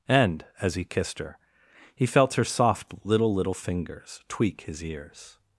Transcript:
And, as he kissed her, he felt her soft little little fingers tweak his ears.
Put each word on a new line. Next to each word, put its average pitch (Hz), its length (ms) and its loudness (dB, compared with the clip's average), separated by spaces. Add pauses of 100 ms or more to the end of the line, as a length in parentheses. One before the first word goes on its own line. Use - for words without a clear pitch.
And, 113 380 2 (160)
as 87 140 0
he 90 80 -4
kissed - 360 -4
her, 78 180 -10 (580)
he 131 100 2
felt 131 300 4
her 123 80 2
soft - 500 2 (100)
little 110 300 2
little 92 200 0
fingers - 720 -8
tweak - 340 -2
his 80 220 -12
ears. - 580 -12 (180)